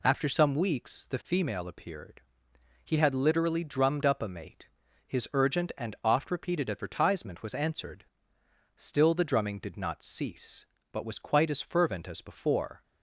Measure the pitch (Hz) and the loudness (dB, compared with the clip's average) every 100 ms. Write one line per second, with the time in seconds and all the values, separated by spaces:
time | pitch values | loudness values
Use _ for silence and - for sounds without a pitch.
0 | 123 - 147 - 147 139 196 147 - - | 2 0 2 4 4 4 0 0 -4 -12
1 | - 127 - 185 156 95 87 - - 78 | -6 -8 -2 -2 0 -2 -6 -10 -12 -10
2 | 78 - _ _ _ _ _ _ - 156 | -12 -18 _ _ _ _ _ _ -2 2
3 | 151 131 139 165 165 165 160 131 131 147 | 2 4 2 4 0 -2 -4 2 2 4
4 | 139 139 104 90 78 _ - _ _ _ | 0 0 -4 -6 -12 _ -20 _ _ _
5 | _ 127 - 139 135 175 175 - 117 - | _ -4 0 0 2 2 -2 -4 -8 0
6 | 110 127 - 175 - 170 117 104 98 - | 2 2 0 -6 -2 -2 -2 -4 -6 0
7 | 165 196 98 87 107 135 156 - 78 - | 2 2 -4 -8 -6 -2 -2 -4 -10 -14
8 | - _ _ _ _ _ _ _ - 143 | -20 _ _ _ _ _ _ _ -2 4
9 | 156 165 156 117 104 101 101 90 90 80 | 4 4 2 2 2 -4 -8 -4 -4 -2
10 | - - 139 - - - - _ _ 110 | -4 -2 -4 -6 -4 -4 -6 _ _ -6
11 | 110 101 - 147 156 147 - 170 165 92 | -6 -8 2 2 4 -2 -2 0 2 0
12 | 87 82 - - 151 120 73 - _ _ | -6 -8 -10 -4 0 0 -2 -10 _ _